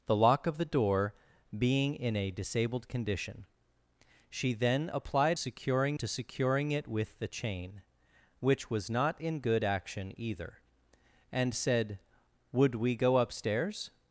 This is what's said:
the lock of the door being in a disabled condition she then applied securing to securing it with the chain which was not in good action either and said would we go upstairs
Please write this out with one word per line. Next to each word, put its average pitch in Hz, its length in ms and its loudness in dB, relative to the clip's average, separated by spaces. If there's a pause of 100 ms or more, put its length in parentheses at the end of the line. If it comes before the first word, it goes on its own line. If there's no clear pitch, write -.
the 110 80 4
lock 117 320 6
of 151 100 -2
the 165 80 -2
door 104 480 2 (420)
being 135 400 2
in 120 200 -2
a 98 160 -2
disabled 117 560 -2
condition 104 580 -4 (840)
she 131 240 -2
then 123 380 0
applied 147 480 0
securing 135 640 -2
to 113 100 -4
securing 135 640 0
it 147 160 -4
with 110 320 -2
the 110 80 -4
chain 95 540 -8 (580)
which 131 300 2
was 110 200 -2
not 131 300 0
in 160 200 -4
good 113 240 2
action 98 520 -2
either 107 400 -6 (760)
and 127 220 0
said 113 460 0 (520)
would 127 240 4
we 120 200 0
go 127 220 4
upstairs 120 720 -2 (180)